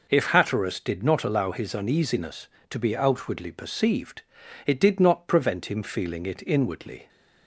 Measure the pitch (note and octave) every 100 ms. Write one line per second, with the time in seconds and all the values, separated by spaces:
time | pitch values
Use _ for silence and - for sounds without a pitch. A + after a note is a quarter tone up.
0 | _ C#3+ - F3 - A#2 F#2 - - F#2
1 | A#2+ D3+ A2+ G#2+ F#2+ F2+ G#2 G#2+ G#2 D#3
2 | D3 A2+ D#2+ - - _ _ B2 A2 A2+
3 | C#3 B2+ - G2+ F2 D#2+ - - A#3 D3
4 | - - _ - - - - C3 G3+ G3
5 | F#3 E3+ - E3+ B2+ F#2 - G#2+ G#2+ -
6 | F2+ E2+ F2+ - - D3 A2 D#2 - B1
7 | - _ _ _